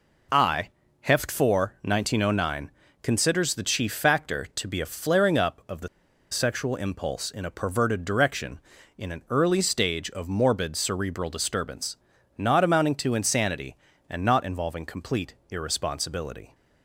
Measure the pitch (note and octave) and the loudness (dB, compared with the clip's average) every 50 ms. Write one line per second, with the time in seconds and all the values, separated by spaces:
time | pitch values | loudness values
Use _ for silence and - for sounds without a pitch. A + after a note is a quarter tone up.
0 | _ _ _ _ _ _ C3+ C#3+ C3 F2 D#2 D#2 F#2 - _ _ _ _ _ _ | _ _ _ _ _ _ 4 6 6 6 2 0 -4 -6 _ _ _ _ _ _
1 | - - C#3+ C#3+ - - - - D3 A#2 G2+ F#2+ F#2 G#2 - _ - G#2 G2+ G#2+ | 2 4 4 4 4 -4 0 2 4 4 6 4 2 0 -4 _ -2 0 0 0
2 | G#2 - A#2+ G#2+ G2+ G2+ G#2 G2+ F2 D#2 D2 D2 D2 - _ _ _ _ _ _ | 2 0 0 2 2 2 2 2 2 0 -2 -4 -8 -12 _ _ _ _ _ _
3 | - - A#2 A2 - D#3+ E3 F3+ F3 C#3+ - - G#2 - - - A#2+ G#2+ - - | -2 0 0 2 2 2 2 0 -2 -2 -4 -4 -2 -2 0 0 0 -2 -2 2
4 | - D3+ D3+ D3 - - D#2+ C#2+ C2+ - _ - - G2 G2 F2+ D2+ - - - | 2 2 2 2 0 -4 -6 -6 -6 -6 _ -8 -6 -4 -4 -4 -4 -4 -6 -6
5 | - D3+ E3 F#3+ G3+ G3 E3+ A#2+ F2+ E2+ - - _ - - D#2+ F2 F2 _ _ | 0 2 4 4 4 4 4 4 2 2 -2 -6 _ -12 -10 -8 -8 -12 _ _
6 | _ _ _ _ _ _ - - - A#2+ - - - B2+ B2 - G2 G2 F#2 - | _ _ _ _ _ _ -2 0 0 0 0 -2 -4 -4 -4 -2 -2 -4 -4 -2
7 | - D#2 C2 - - - - G2+ F#2 E2+ _ - - F#2+ F#2 A#2 A#2+ A2+ A2 F#2 | -4 -4 -4 -4 -6 -8 -6 -6 -8 -8 _ -4 -4 -2 2 2 2 2 0 -2
8 | E2+ F2 G2+ A#2 C#3+ C#3 - - - - - - _ - - - - _ _ - | -2 -2 2 4 4 2 2 -6 -10 -10 -12 -16 _ -20 -20 -20 -20 _ _ -10
9 | G#2 F2+ E2+ D#2+ _ _ A#2+ C3+ E3 F3 F3+ F#3+ F#3 - - - G2+ F2+ E2 E2 | -8 -6 -6 -8 _ _ 2 2 4 4 4 2 2 0 2 2 2 2 2 -2
10 | - - - F#2 F2 F2 G2 G2+ B2 C3 A2+ F#2+ F2+ D#2+ D#2 - - - F#2+ F#2 | -6 -6 -8 -8 -4 -2 2 4 4 4 4 2 -2 -4 -2 -4 -2 -2 -2 -2
11 | G2 F#2+ E2+ F2+ F2 E2 D#2 D#2+ - - - F#2+ E2 - C2 - - - - _ | -2 -4 -2 -4 -4 -4 -4 -4 -4 -2 -2 -4 -4 -4 -8 -8 -8 -10 -10 _
12 | _ _ _ _ _ _ _ - G2 A2+ C#3 E3+ F3+ F3 E3 D#3+ D#3 D3+ C#3+ C#3+ | _ _ _ _ _ _ _ -2 0 2 4 4 4 4 4 4 4 2 0 -2
13 | - C3 A#2+ A2+ G2+ - - B2+ G#2+ G2 E2+ C#2 C#2 C2 - _ _ _ _ _ | -2 0 0 0 0 2 2 2 2 0 -2 -4 -8 -12 -14 _ _ _ _ _
14 | _ _ F2 F2 F#2 A2+ B2 C3 - F#2+ F#2 F2+ E2+ E2 D#2+ E2 E2 - - F2+ | _ _ -6 -2 2 2 2 2 0 -2 -4 -4 -4 -4 -4 -6 -10 -8 -10 -12
15 | - - C3+ G#2+ F2 - - _ _ _ F#2+ F2 D#2 D2+ - - - E2 D2 - | -6 -4 -2 -2 -2 -6 -10 _ _ _ -8 -6 -4 -4 -4 -2 -2 -4 -4 -4
16 | - E2+ D#2+ F2 D#2+ C#2 B1+ - G#1 - _ _ _ _ _ _ | -6 -6 -4 -6 -6 -6 -10 -12 -16 -20 _ _ _ _ _ _